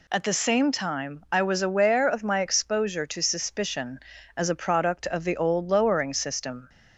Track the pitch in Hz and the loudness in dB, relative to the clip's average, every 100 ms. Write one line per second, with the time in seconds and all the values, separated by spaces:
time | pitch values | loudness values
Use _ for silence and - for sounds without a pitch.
0 | _ 196 208 196 - 233 285 262 185 143 | _ -2 0 0 2 2 2 0 -4 -4
1 | 139 147 - 185 190 185 190 190 208 233 | -6 -8 -2 0 2 0 0 4 4 4
2 | 269 233 214 196 185 - - 214 214 175 | 2 0 0 0 0 -2 0 -2 0 -2
3 | 151 - - 170 - - 202 - 123 131 | -6 -4 -2 -2 -6 -4 -4 -4 -6 -10
4 | - - - - 175 165 - 170 175 180 | -16 -20 -12 -4 -2 -2 2 2 2 -2
5 | - 175 170 - 165 175 175 196 226 170 | -4 -2 -2 0 2 2 2 2 4 2
6 | 139 139 143 135 135 123 127 _ - | 0 -4 -4 -6 -8 -10 -16 _ -20